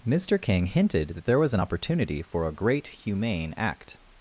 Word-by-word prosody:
Mister 180 Hz, -, +2 dB
King 95 Hz, -, +1 dB
hinted 130 Hz, -, +2 dB
that 85 Hz, 0 st, -11 dB
there 120 Hz, +2 st, +4 dB
was 150 Hz, -3 st, +4 dB
an 95 Hz, -, +3 dB
opportunity 90 Hz, -, -1 dB
for 85 Hz, -1 st, -3 dB
a 80 Hz, -, -3 dB
great 120 Hz, -, 0 dB
humane 100 Hz, -7 st, -4 dB
act. -, -, -4 dB
105 Hz, 185 wpm, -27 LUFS, -, -, there